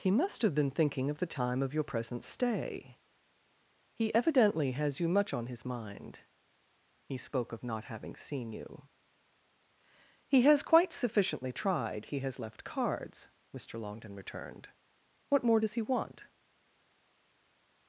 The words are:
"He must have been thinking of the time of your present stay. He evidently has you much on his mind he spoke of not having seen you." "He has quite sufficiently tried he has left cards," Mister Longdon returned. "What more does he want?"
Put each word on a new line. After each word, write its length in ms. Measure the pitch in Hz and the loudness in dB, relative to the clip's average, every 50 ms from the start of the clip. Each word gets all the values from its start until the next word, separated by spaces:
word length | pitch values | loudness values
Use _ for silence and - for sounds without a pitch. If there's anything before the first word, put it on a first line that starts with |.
"He 80 | - 185 | 4 4
must 320 | 190 233 339 403 - - | 4 4 2 0 0 0
have 140 | - 190 139 | 0 2 4
been 160 | 151 143 139 | 2 2 2
thinking 400 | - - 160 143 - 135 127 143 | 2 2 2 2 2 0 -2 -2
of 80 | 147 - | 0 -2
the 80 | 180 | -4
time 340 | 165 - 147 123 123 123 131 | -4 0 -2 0 0 2 0
of 140 | 139 131 139 | 0 0 0
your 80 | 156 147 | -2 -2
present 400 | - - 113 117 - 120 120 - | 0 -2 -4 -2 -2 -6 -8 -6
stay. 760 | - - - 247 247 233 170 - - - - - - - _ _ _ _ _ _ _ _ _ _ _ _ _ _ _ _ _ _ _ _ | -10 -4 -2 0 0 0 -2 -4 -4 -6 -8 -10 -14 -20 _ _ _ _ _ _ _ _ _ _ _ _ _ _ _ _ _ _ _ _
He 180 | - 220 214 - | -2 -2 2 2
evidently 560 | 226 233 339 277 262 220 208 - 165 147 131 | 4 2 6 6 8 6 6 6 2 0 0
has 280 | 123 135 151 147 135 - | 0 0 0 0 0 0
you 80 | 175 | 0
much 240 | 165 180 196 202 - | 2 2 2 2 2
on 140 | - 123 117 | -2 -4 -4
his 180 | 123 123 - - | -4 -8 -8 -6
mind 580 | 127 127 120 110 104 101 - - 92 - - - _ _ _ _ _ _ _ _ _ _ _ _ _ _ _ _ | -6 -6 -6 -6 -8 -10 -10 -12 -14 -14 -16 -20 _ _ _ _ _ _ _ _ _ _ _ _ _ _ _ _
he 120 | _ 139 | _ -8
spoke 340 | 123 - - - 131 117 - | -8 -6 -2 -2 -2 -2 -2
of 100 | 117 110 | -6 -8
not 220 | - 123 113 110 - | -4 -4 -4 -4 -4
having 320 | - 113 110 - - - | -8 -10 -8 -8 -10 -10
seen 360 | - - - 147 135 120 113 | -10 -8 -6 -6 -6 -4 -6
you." 360 | 110 85 - - - - - - _ _ _ _ _ _ _ _ _ _ _ _ _ _ _ _ _ _ _ _ _ - - _ _ _ _ | -6 -8 -8 -10 -12 -16 -18 -20 _ _ _ _ _ _ _ _ _ _ _ _ _ _ _ _ _ _ _ _ _ -20 -20 _ _ _ _
"He 140 | _ - 262 | _ 4 6
has 220 | 240 285 302 285 - | 8 8 6 6 4
quite 280 | - - 330 - - | 6 6 6 6 4
sufficiently 600 | - - - 226 - 104 - - - - - 131 | -2 -2 -2 0 2 2 2 2 -2 -4 -4 -6
tried 540 | 123 - - - 180 143 120 101 90 104 107 | -6 -2 0 0 0 2 0 -2 -4 -6 -6
he 120 | - 143 | -4 -4
has 220 | 139 127 135 123 - | -4 -4 -4 -4 -4
left 240 | 117 110 - - - | -8 -8 -8 -12 -14
cards," 640 | - - 269 247 185 123 - - - - - - - _ _ _ _ - | -8 -4 -2 0 0 -2 -2 -6 -10 -12 -14 -16 -16 _ _ _ _ -10
Mister 240 | 127 - - - | -10 -8 -8 -8
Longdon 380 | 113 110 104 104 113 113 104 101 | -6 -6 -6 -8 -8 -10 -10 -12
returned. 540 | 101 95 - - 92 69 76 64 - - - _ _ _ _ _ _ _ _ _ _ _ _ | -10 -10 -10 -10 -8 -8 -8 -10 -14 -16 -20 _ _ _ _ _ _ _ _ _ _ _ _
"What 140 | 277 277 - | 0 2 4
more 160 | 240 226 | 4 4
does 160 | 220 220 208 - | 4 2 2 0
he 80 | 240 | -2
want?" 460 | 214 233 262 220 - - - - - - _ _ _ _ _ _ _ _ _ _ _ _ _ _ _ _ _ _ _ _ _ _ _ _ _ _ _ _ _ _ _ | -2 0 0 -2 -2 -4 -10 -18 -20 -20 _ _ _ _ _ _ _ _ _ _ _ _ _ _ _ _ _ _ _ _ _ _ _ _ _ _ _ _ _ _ _